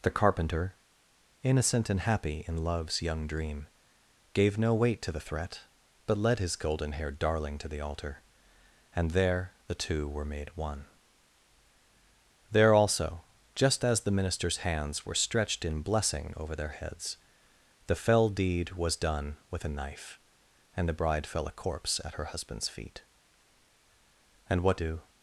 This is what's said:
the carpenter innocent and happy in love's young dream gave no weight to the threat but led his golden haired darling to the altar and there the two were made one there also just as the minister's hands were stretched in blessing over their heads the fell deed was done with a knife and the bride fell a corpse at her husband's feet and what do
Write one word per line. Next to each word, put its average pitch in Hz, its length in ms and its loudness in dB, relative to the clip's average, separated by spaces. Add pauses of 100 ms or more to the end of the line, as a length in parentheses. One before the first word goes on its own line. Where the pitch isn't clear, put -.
the - 80 4
carpenter 87 640 2 (640)
innocent 127 440 2
and 95 120 0
happy 80 480 -2
in 82 160 -2
love's 82 400 -2
young 80 240 -2
dream 76 400 -6 (680)
gave 101 240 4
no 113 160 4
weight 113 300 2
to - 80 -4
the 78 80 -4
threat - 420 -8 (460)
but 107 100 2
led 110 220 2
his 90 160 -2
golden 76 380 -2
haired 73 260 -6
darling 76 400 -2
to - 80 -10
the 73 140 -8
altar 73 420 -8 (720)
and 82 160 2
there 90 440 2 (120)
the 87 80 -4
two 76 340 -2
were 73 160 -4
made 73 300 -8
one 73 320 -6 (1600)
there 110 220 8
also 95 520 4 (320)
just 135 260 2
as 120 180 2
the 101 140 2
minister's 92 440 0
hands 76 460 -2
were - 140 -4
stretched - 460 0
in 78 180 -2
blessing 78 540 0
over 78 180 -6
their 73 160 -6
heads - 460 -10 (680)
the - 80 2
fell 113 340 6
deed 92 460 0
was 85 200 0
done 76 420 -2 (140)
with 87 140 -6
a 76 100 -2
knife - 460 -10 (560)
and 87 100 2
the 80 120 -2
bride 78 280 2
fell 73 200 -4
a - 40 -6
corpse - 540 -4
at 80 100 -10
her 76 100 -6
husband's - 440 -8
feet - 340 -12 (1500)
and 90 140 2
what 92 140 6
do 80 260 -4 (200)